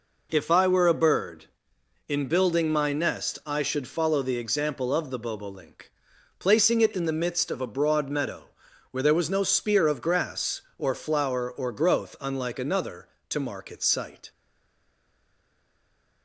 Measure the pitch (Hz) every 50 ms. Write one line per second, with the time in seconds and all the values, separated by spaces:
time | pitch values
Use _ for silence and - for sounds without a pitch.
0 | _ _ _ _ _ _ - 151 143 - 165 180 190 190 185 185 180 175 165 131
1 | 160 160 143 117 98 87 82 82 - _ _ _ _ _ _ _ _ _ _ _
2 | _ - 147 143 143 120 156 185 190 180 165 170 165 156 156 151 147 147 143 147
3 | 170 165 123 98 - - - - _ 151 147 151 156 - - 151 131 123 - 165
4 | 160 160 156 143 131 131 123 120 117 113 - 147 147 151 139 - 131 123 139 160
5 | 156 135 131 120 110 117 110 101 101 101 98 95 82 73 _ - - - _ _
6 | _ _ _ _ _ _ _ _ - 190 214 226 - - 233 226 226 214 214 185
7 | 170 160 156 156 170 175 170 - - - 151 120 131 117 104 135 147 151 151 151
8 | 143 135 143 147 139 113 95 80 73 - _ _ - - - _ _ _ - 127
9 | 131 147 156 170 165 139 190 196 196 - - - - 214 208 196 165 151 147 123
10 | 117 160 175 180 139 101 85 - - - - - _ _ _ - 156 135 123 -
11 | - 151 156 147 147 135 127 127 123 123 123 - 127 123 110 107 156 180 160 120
12 | 101 - - - 143 135 135 135 127 123 117 - 127 143 180 196 143 107 90 90
13 | - _ _ _ _ _ - 147 139 123 104 95 - - 90 - - - - 135
14 | 110 80 - - - - _ _ _ _ _ _ _ _ _ _ _ _ _ _
15 | _ _ _ _ _ _ _ _ _ _ _ _ _ _ _ _ _ _ _ _
16 | _ _ _ _